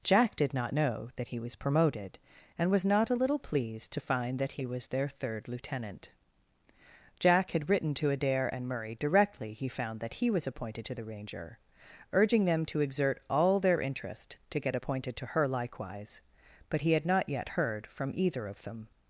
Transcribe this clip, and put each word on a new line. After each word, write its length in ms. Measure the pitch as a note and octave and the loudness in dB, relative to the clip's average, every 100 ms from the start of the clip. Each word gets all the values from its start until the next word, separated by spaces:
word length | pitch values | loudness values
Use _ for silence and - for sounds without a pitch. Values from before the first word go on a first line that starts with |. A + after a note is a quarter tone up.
Jack 320 | - G3 A#3+ | 6 4 4
did 160 | - C#3+ | 2 0
not 200 | C3+ A#2+ | 0 -2
know 380 | D3+ D3 A2 A#2+ - | 2 0 0 -8 -8
that 120 | A#2+ | -6
he 120 | A#2+ | -6
was 160 | A#2 - | -8 -4
promoted, 640 | C#3 D3 D#3+ A#2+ G2 - _ - - - | 0 4 4 2 -12 -14 _ -20 -18 -2
and 120 | F3 | 2
was 160 | G3 G3 | 2 4
not 240 | G3+ A3+ | 4 4
a 60 | B3 | 2
little 220 | C4 C#4+ | 2 0
pleased 540 | - D3 A2+ A2 - | 0 -2 -2 -6 -4
to 80 | - | -6
find 380 | - B2+ B2 C3 | -2 0 0 -2
that 140 | C3+ | -2
he 140 | - B2+ | -4 -6
was 220 | B2 - | -4 -2
their 220 | C3 C#3 | -2 -2
third 360 | - B2 A2 A#2 | -4 -6 -4 -6
lieutenant. 640 | B2 - C3 A2 F#2 - _ _ _ _ _ _ _ - - - _ | -8 -6 -6 -6 -10 -16 _ _ _ _ _ _ _ -20 -20 -20 _
Jack 340 | F3+ F3+ F#3+ | 4 4 2
had 160 | D#3+ D3 | -2 0
written 260 | G3+ D#3 | 0 2
to 160 | C#3 D3+ | 0 0
Adair 380 | C#3 C#3 C3 C3 | 2 0 0 -2
and 180 | B2+ B2 | -4 -4
Murray 300 | B2+ A2 A2+ | -6 -6 -4
directly 560 | D3 F#3+ G3+ - A2 | 4 4 4 0 -10
he 160 | A2 C3 | -6 -6
found 320 | - A2+ A2+ | -4 -6 -6
that 140 | A#2 | -8
he 160 | - A#3+ | -2 0
was 180 | G3 C3+ | 0 -2
appointed 380 | - A2+ A2 | -6 -8 -8
to 100 | A2 | -8
the 100 | B2 | -8
Ranger, 540 | A2 G#2+ G#2 F#2+ E2 - _ _ - - - | -8 -10 -10 -10 -10 -14 _ _ -20 -20 0
urging 320 | F#3+ G#3+ A3+ | 4 6 6
them 200 | F#3 D#3+ D#3 | 4 2 2
to 140 | D3+ | 0
exert 400 | C#3+ C3+ C#3 - - | 0 2 0 0 0
all 300 | C#3+ F3+ G3 | 4 4 4
their 220 | F#3 F3 | 4 2
interest 560 | C3+ C3 F#2+ F#2 - - _ | 0 -4 -8 -10 -10 -12 _
to 100 | D3 | -4
get 160 | C3 | -2
appointed 420 | B2 - C3 B2+ A#2+ | -2 -2 -4 -4 -8
to 120 | B2 | -2
her 200 | D#3+ C#3 | 0 2
likewise, 720 | B2+ A#2+ - F#2+ G2+ G#2+ - _ _ - - - | 0 -4 -8 -10 -10 -10 -12 _ _ -20 -20 -4
but 140 | D3+ | 0
he 100 | D#3+ | 2
had 140 | D#3 D#3+ | 2 4
not 240 | F#3+ - | 0 0
yet 200 | C3+ - | -4 -2
heard 380 | - C3 G#2+ - | -2 0 -2 -8
from 240 | - C#3 - | -6 -6 0
either 320 | F#3 C3+ G#2 | 0 0 -6
of 160 | G2+ | -8
them. 260 | - A2+ A2 _ | -10 -12 -14 _